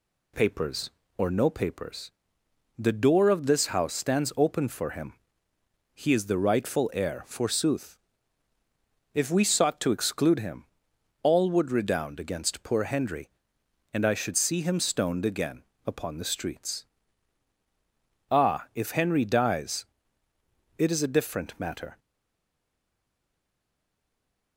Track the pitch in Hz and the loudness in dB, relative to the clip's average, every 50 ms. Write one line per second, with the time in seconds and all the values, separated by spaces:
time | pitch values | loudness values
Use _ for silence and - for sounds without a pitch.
0 | _ _ _ _ _ _ _ - 117 98 - - 82 71 67 - - - _ _ | _ _ _ _ _ _ _ 0 0 0 2 -2 -4 -4 -4 -8 -10 -10 _ _
1 | _ _ _ - 98 90 90 95 127 156 - - 101 85 - - - - - - | _ _ _ -2 0 0 2 2 2 2 2 0 -4 -4 -4 -8 -14 -12 -12 -14
2 | - - _ _ _ _ _ _ _ _ _ _ _ _ _ - 110 117 110 107 | -16 -18 _ _ _ _ _ _ _ _ _ _ _ _ _ -2 0 0 0 4
3 | 107 135 160 185 202 202 202 170 143 139 147 143 - - - 95 85 76 - - | 4 6 6 6 6 6 4 4 4 2 2 2 2 0 0 0 0 0 -2 -4
4 | - - 127 143 147 135 - - 147 160 - 170 147 123 - - 82 73 - 85 | -2 0 0 0 0 -2 2 2 2 2 2 -2 -4 -4 -4 -4 -6 -6 -4 -8
5 | 78 - - _ _ _ _ _ _ _ _ _ _ _ _ _ _ _ _ - | -10 -10 -14 _ _ _ _ _ _ _ _ _ _ _ _ _ _ _ _ -4
6 | - 151 135 113 98 101 101 90 98 101 107 - 117 - - 156 131 - - 95 | 0 2 2 2 2 0 0 2 4 4 2 2 0 0 -2 0 0 0 0 -2
7 | 98 82 - - - - - - 123 110 - - - 160 127 - - - - _ | -2 -2 -4 -8 -12 -16 -4 -4 -2 -2 0 0 2 2 0 0 -4 -14 -20 _
8 | _ _ _ _ _ _ _ _ _ _ _ _ _ _ _ _ _ _ _ _ | _ _ _ _ _ _ _ _ _ _ _ _ _ _ _ _ _ _ _ _
9 | _ _ _ 147 139 131 165 196 208 - - - 165 151 - _ - 135 107 - | _ _ _ -2 0 2 2 2 2 2 4 4 2 2 2 _ 0 0 0 0
10 | - - - - 143 160 170 131 107 90 69 62 - _ _ _ _ _ _ _ | -2 -6 -2 2 2 2 2 2 -2 -8 -10 -12 -16 _ _ _ _ _ _ _
11 | _ _ _ _ - 147 165 175 185 185 175 175 160 135 123 120 107 98 95 82 | _ _ _ _ 2 4 4 4 2 4 2 2 2 2 0 0 0 0 0 -2
12 | 78 71 71 76 82 - 92 82 85 - - - _ - 120 110 104 - 135 139 | -2 -6 -10 -12 -8 -6 -6 -4 -4 -6 -6 -8 _ -2 -2 -2 0 -2 -2 -2
13 | 135 104 85 73 73 _ _ _ _ _ _ _ _ _ _ _ _ _ - 110 | -2 -4 -6 -10 -10 _ _ _ _ _ _ _ _ _ _ _ _ _ -2 0
14 | 107 107 104 - - - 92 - - - 170 175 156 175 180 175 - - - - | 2 2 2 0 -4 -4 -2 -2 0 0 -2 -2 0 0 0 0 -2 -2 0 0
15 | 101 87 87 90 92 110 95 95 87 73 65 64 _ _ _ _ _ - - - | 0 0 0 0 -2 -2 -2 -2 -4 -4 -6 -12 _ _ _ _ _ -8 -8 -6
16 | - 85 76 78 87 - - - - 90 - - _ - - - - _ _ _ | -8 -8 -8 -8 -6 -6 -6 -4 -6 -8 -8 -6 _ -10 -10 -10 -12 _ _ _
17 | _ _ _ _ _ _ _ _ _ _ _ _ _ _ _ _ _ _ _ _ | _ _ _ _ _ _ _ _ _ _ _ _ _ _ _ _ _ _ _ _
18 | _ _ _ _ _ _ 127 143 139 107 78 71 - _ _ 117 107 - - 160 | _ _ _ _ _ _ 4 4 6 4 2 0 -6 _ _ -6 -6 -2 0 0
19 | 165 175 165 151 120 104 120 120 123 120 95 80 71 - - - - _ _ _ | 0 2 2 2 2 4 2 2 4 2 0 -2 -4 -6 -8 -10 -10 _ _ _
20 | _ _ _ _ _ _ _ _ _ _ _ _ _ _ _ - 151 160 170 151 | _ _ _ _ _ _ _ _ _ _ _ _ _ _ _ 0 0 0 2 0
21 | 147 135 131 151 - - - 98 85 - - - 98 85 76 - - - - _ | -2 2 0 0 0 0 -6 -6 -6 -6 -8 -6 -6 -6 -6 -8 -12 -14 -14 _
22 | _ _ _ _ _ _ _ _ _ _ _ _ _ _ _ _ _ _ _ _ | _ _ _ _ _ _ _ _ _ _ _ _ _ _ _ _ _ _ _ _
23 | _ _ _ _ _ _ _ _ _ _ _ _ _ _ _ _ _ _ _ _ | _ _ _ _ _ _ _ _ _ _ _ _ _ _ _ _ _ _ _ _
24 | _ _ _ _ _ _ _ _ _ _ _ | _ _ _ _ _ _ _ _ _ _ _